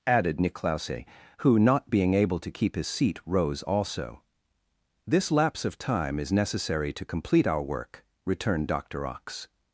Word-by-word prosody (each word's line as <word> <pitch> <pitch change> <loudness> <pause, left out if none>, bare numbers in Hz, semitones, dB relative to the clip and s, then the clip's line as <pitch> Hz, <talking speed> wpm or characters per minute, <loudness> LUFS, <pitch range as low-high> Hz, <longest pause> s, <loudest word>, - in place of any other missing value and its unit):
added 120 -6 +3
Niklausse, 85 -3 -2 0.3
who, 120 -6 +6
not 130 +6 +5
being 95 -4 +3
able 95 -3 +3
to - - -9
keep - - -2
his - - -3
seat, - - 0
rose 80 -5 0
also. 100 +1 -3 0.8
"This 175 +2 +2
lapse 155 0 +2
of - - -4
time 70 +2 -2
is 75 - -5
necessary 80 -7 0
to - - -9
complete 150 - +2
our 75 -1 +1
work," 70 +1 -8 0.2
returned 95 -4 -1
Doctor 70 0 -4
Ox. 60 - -9
95 Hz, 155 wpm, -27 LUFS, 75-110 Hz, 0.8 s, who